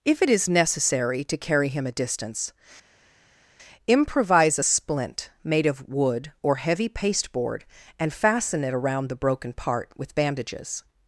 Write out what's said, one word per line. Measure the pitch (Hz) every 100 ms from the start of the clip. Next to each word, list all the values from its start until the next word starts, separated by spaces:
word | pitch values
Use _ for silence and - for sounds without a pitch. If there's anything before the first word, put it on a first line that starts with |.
If | - 311
it | 330
is | 208 -
necessary | 175 165 - - 135 123 127
to | 143 151
carry | - 147 143
him | 143
a | 131
distance, | 117 123 - 110 110 - _ - - _ _ _ _ _ _ _ _ - - -
improvise | 254 294 285 190 175 160 156
a |
splint | 143 - - 147 117 - - _
made | 160 156 156
of | 135 -
wood | 135 135 120 143 _
or | 143
heavy | 131 156 170 226
pasteboard | - 202 202 - 127 120 113 - - - -
and | 160
fasten | - 214 233 - 165
it | 135
around | 127 135 135 135
the | 127
broken | 135 131 123
part | - - 120 - -
with | -
bandages. | - 147 135 117 - - - _ _